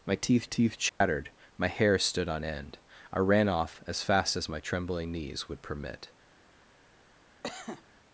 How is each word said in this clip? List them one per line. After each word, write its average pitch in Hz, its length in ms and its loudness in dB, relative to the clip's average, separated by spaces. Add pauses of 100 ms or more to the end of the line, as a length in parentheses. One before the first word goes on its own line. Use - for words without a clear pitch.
My 98 100 2
teeth 123 320 2
teeth - 340 0
chattered 82 540 0 (260)
my 92 100 0
hair 101 320 4
stood 87 300 -2
on 78 160 -4
end: 76 340 -8 (340)
I 92 60 -2
ran 101 300 6
off 85 380 -2
as - 160 -6
fast 95 340 2
as 85 120 -4
my 78 120 -6
trembling 87 500 -4
knees 78 380 -8
would 85 120 -10
permit. 71 500 -10 (2000)